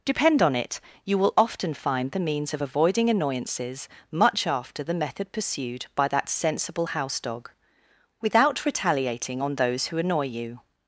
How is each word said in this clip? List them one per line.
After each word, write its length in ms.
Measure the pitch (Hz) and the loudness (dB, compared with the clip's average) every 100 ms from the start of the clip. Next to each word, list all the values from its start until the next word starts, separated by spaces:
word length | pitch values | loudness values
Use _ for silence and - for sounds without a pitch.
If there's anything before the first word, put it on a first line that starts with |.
Depend 380 | - 269 311 302 | -2 4 4 6
on 140 | 165 | 4
it, 240 | 123 - - - - | 4 -4 -10 -12 -14
you 120 | - 196 | -2 2
will 160 | 196 - | 4 4
often 360 | 226 - 175 | 4 0 -6
find 380 | 147 139 131 131 | -2 0 0 0
the 80 | 190 | -2
means 340 | 165 147 147 | -2 -2 -2
of 100 | 143 | -4
avoiding 480 | 143 147 165 190 233 | -2 2 2 4 2
annoyances 800 | 214 143 127 - - 123 131 - - _ | 2 2 -2 -6 -6 -6 -8 -14 -20 _
much 360 | 160 226 - 175 | 2 2 4 -2
after 340 | 135 123 - | -2 -4 -8
the 120 | 143 | -4
method 380 | 170 147 - 196 | -2 -2 -4 -6
pursued 560 | - - - 123 127 - | -6 -6 -6 -6 -8 -6
by 140 | - 139 | 0 2
that 220 | 139 - | 0 -2
sensible 580 | - 165 143 - - 170 | -2 -2 -2 -4 -4 -2
house 320 | 160 135 - | -2 -4 -4
dog, 320 | 127 117 - _ _ _ _ _ _ _ | -6 -8 -10 _ _ _ _ _ _ _
without 440 | 220 220 285 - | 2 4 4 2
retaliating 760 | 294 - 185 143 127 120 - 127 | -4 0 0 0 0 -4 -6 -4
on 140 | 139 135 | -2 0
those 300 | 123 127 - | 0 0 -4
who 120 | 165 | -2
annoy 280 | 175 165 139 | 0 0 -2
you. 340 | 117 117 120 _ _ | -4 -8 -10 _ _